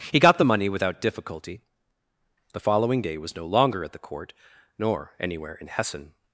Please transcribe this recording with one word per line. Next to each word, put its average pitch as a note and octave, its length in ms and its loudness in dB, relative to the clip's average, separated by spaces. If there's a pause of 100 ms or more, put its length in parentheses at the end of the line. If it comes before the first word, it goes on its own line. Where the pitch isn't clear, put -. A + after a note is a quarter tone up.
(100)
He D#3 80 2
got F3 180 8
the - 80 4
money G#2 260 2
without F#2+ 320 -2
difficulty, - 600 -6 (880)
the - 80 -8
following A#2 420 2
day D#2+ 160 -6
was D#2 180 -12
no E2+ 100 -10
longer G#2 380 2
at D2+ 80 -10
the - 80 -18
Court, - 340 -14 (440)
nor G2+ 420 -2
anywhere E2 340 -6
in - 140 -16
Hessen. D2+ 460 -6 (200)